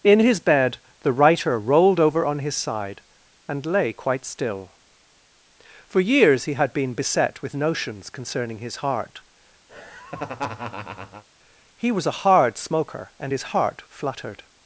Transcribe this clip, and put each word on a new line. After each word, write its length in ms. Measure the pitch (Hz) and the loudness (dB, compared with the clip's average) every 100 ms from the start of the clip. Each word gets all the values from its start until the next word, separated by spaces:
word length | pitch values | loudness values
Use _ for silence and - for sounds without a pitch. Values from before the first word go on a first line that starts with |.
In 160 | 208 214 | 6 6
his 200 | 226 208 | 6 2
bed 400 | - 143 127 - _ _ | 4 4 2 -2 _ _
the 80 | 151 | -2
writer 480 | 123 147 170 160 117 | 6 6 6 0 -2
rolled 400 | 107 147 190 170 | 2 4 4 4
over 260 | 156 156 | 2 2
on 140 | 147 147 | -2 -4
his 160 | 143 | -6
side 460 | - - 110 101 101 _ _ _ _ - | -6 -6 -6 -6 -10 _ _ _ _ -10
and 180 | 143 | -8
lay 280 | 151 196 131 | -2 -2 -2
quite 320 | - 135 123 | -4 -4 -4
still. 460 | - - 123 98 92 _ _ _ _ _ _ _ _ _ - - _ | -6 -6 -6 -6 -12 _ _ _ _ _ _ _ _ _ -20 -20 _
For 120 | 190 | -2
years 460 | 185 277 185 131 | 2 4 6 4
he 80 | - | 0
had 200 | 139 143 | -2 -2
been 200 | 147 131 | -2 -4
beset 480 | 117 135 185 135 - | -4 -4 -2 -2 -4
with 140 | - | -10
notions 540 | 143 151 160 - 107 - | -4 -4 -4 -8 -12 -14
concerning 500 | - 123 135 120 110 | -14 -10 -8 -8 -8
his 180 | 120 - | -12 -8
heart. 440 | 139 120 - - _ _ _ _ _ - - - - 143 - 131 285 113 120 95 95 90 104 104 _ _ _ _ _ _ | -4 -4 -6 -14 _ _ _ _ _ -20 -20 -20 -16 -12 -10 -8 -8 -8 -12 -12 -14 -16 -18 -20 _ _ _ _ _ _
He 140 | 240 | -2
was 160 | 202 156 | -2 -2
a 160 | - | 0
hard 340 | 196 185 127 - | 4 6 4 0
smoker 540 | - 160 151 - - _ | -4 -4 -4 -10 -16 _
and 140 | 139 | -6
his 140 | 135 | -6
heart 380 | - 196 120 - - | -2 -2 -2 -4 -20
fluttered. 560 | - 143 - 117 101 _ _ | -8 -8 -8 -14 -14 _ _